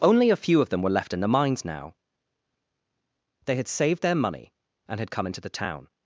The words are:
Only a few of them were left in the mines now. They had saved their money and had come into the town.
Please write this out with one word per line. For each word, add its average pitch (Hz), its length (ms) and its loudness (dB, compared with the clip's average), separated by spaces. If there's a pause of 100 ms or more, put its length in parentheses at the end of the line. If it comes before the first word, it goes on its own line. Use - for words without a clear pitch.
Only 233 280 6
a 196 40 6
few 165 260 4
of 123 80 0
them 92 120 0
were 92 80 2
left 95 240 0
in 90 60 -4
the 98 80 0
mines 131 360 0
now. 76 300 -10 (1500)
They 131 100 -2
had 127 120 -4
saved 165 340 -2
their 175 140 0
money 90 360 -4 (380)
and 107 100 -6
had 110 120 -8
come 98 160 -4
into 90 140 -8
the 98 80 -10
town. 80 420 -8 (140)